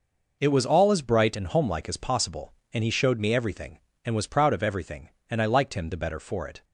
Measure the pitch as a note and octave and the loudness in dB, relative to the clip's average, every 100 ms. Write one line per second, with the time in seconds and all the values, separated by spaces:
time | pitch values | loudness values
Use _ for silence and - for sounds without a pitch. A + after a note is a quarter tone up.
0 | _ _ _ _ C#3+ C#3 B2 D#3 G3+ G3+ | _ _ _ _ 2 2 4 4 4 2
1 | B2 A2+ A2 G#2+ F#2 E3 C3 D#2+ - - | 2 4 4 0 -2 0 0 -4 -6 -8
2 | - B2+ - D2+ C#2 _ _ A#2+ A2+ - | -4 -2 -2 -8 -14 _ _ -2 -2 2
3 | C3 A#2+ G#2 A#2+ A2+ - D#2+ - _ _ | 0 2 0 0 -2 -8 -14 -16 _ _
4 | - A2 - - D3+ G2+ G#2+ G2 D#2+ D2+ | -4 -4 0 2 2 2 0 -2 -8 -12
5 | - _ _ A2+ A2 B2 C#3 - E2 E2+ | -14 _ _ -2 2 2 0 -6 -6 -4
6 | E2 D#2 - G2 C#2 - _ | -6 -6 -8 -8 -8 -14 _